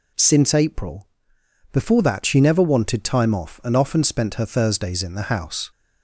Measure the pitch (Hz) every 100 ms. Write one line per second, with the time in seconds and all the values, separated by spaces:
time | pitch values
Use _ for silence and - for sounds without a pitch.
0 | _ - - 147 139 151 156 - 90 92
1 | - _ _ _ _ _ _ 139 - 233
2 | 156 98 - 135 143 165 175 131 107 113
3 | - 127 113 101 80 - 120 123 139 165
4 | 147 - 110 - 113 127 110 101 98 90
5 | 92 95 98 110 71 - - _ _ _